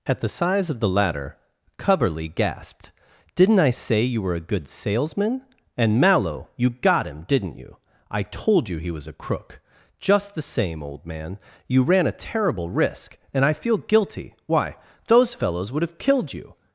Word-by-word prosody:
At - - 0
the - - -1
size 185 0 0
of 130 - -6
the 105 - +2
latter 90 -8 0 0.4
Coverly 80 - +1
gasped. 80 - -4 0.4
"Didn't 190 +3 +6
I 150 - +6
say 115 -3 0
you 120 -1 0
were 95 -4 -2
a 85 0 -7
good 90 -9 -2
salesman? 200 - -2 0.3
And 115 0 +3
Mallow! 190 -3 +3
You 125 0 +2
got 120 +1 +2
him, 75 +2 -11
didn't 95 - 0
you? - - -17 0.3
I 105 -1 -2
told 185 - +1
you 90 -3 -4
he 85 +2 -5
was 75 -3 -9
a 80 - -11
crook. - - -7 0.4
Just 200 0 +2
the 160 - -4
same, 95 - -3
old 70 +1 -11
man, 80 +3 -8 0.3
you 130 0 +4
ran 180 +5 +4
a - - -5
terrible 170 - -2
risk - - -2 0.2
and 135 0 +3
I 150 - +4
feel 220 +9 0
guilty. 215 0 0
Why, - - 0 0.3
those 240 +1 +6
fellows 90 - -3
would 150 +3 -2
have 170 0 -3
killed 275 -2 +1
you." - - -13
125 Hz, 185 wpm, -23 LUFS, -, 0.4 s, Didn't